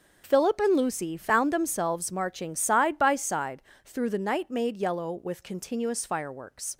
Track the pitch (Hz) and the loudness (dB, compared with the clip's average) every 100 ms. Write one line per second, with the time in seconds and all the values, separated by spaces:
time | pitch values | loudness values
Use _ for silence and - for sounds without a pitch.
0 | _ _ - 277 330 427 415 330 254 - | _ _ 4 6 6 4 2 4 2 -2
1 | 165 165 - 220 285 330 330 - 165 170 | -6 -6 2 4 4 0 -2 0 0 -2
2 | 175 185 185 - 165 160 - 220 302 208 | -4 -4 -4 -4 -8 -4 2 4 2 2
3 | 277 277 - 165 135 131 _ - - - | 2 2 -2 -2 -4 -8 _ -20 -12 -4
4 | 240 196 196 294 - 247 233 202 190 175 | -2 0 -2 -2 -2 -2 -2 0 -2 -2
5 | 165 175 175 175 - 185 - 233 233 233 | -4 -6 -6 -8 -8 -10 -6 -4 -4 -4
6 | - 165 147 131 117 - - | -4 -4 -4 -10 -16 -12 -12